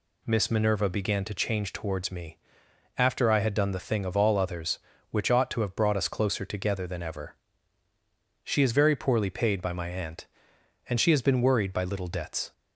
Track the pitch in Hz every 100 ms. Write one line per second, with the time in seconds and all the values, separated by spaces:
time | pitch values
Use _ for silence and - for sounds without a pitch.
0 | _ _ - 113 - 110 110 104 101 101
1 | 95 101 98 98 - 110 101 - 104 95
2 | - 92 82 - _ _ _ _ _ -
3 | 127 - 117 107 107 104 101 92 - 107
4 | 95 98 107 101 92 85 78 - _ _
5 | _ 110 - 123 131 - 101 - 107 101
6 | - - 107 - 98 101 104 98 90 87
7 | 85 78 76 _ _ _ _ _ _ _
8 | _ _ _ _ - - 135 120 151 147
9 | - 117 101 - 117 98 90 87 87 90
10 | 82 82 - _ _ _ _ _ - 120
11 | - 147 135 127 127 123 98 95 92 92
12 | 90 85 76 - - _ _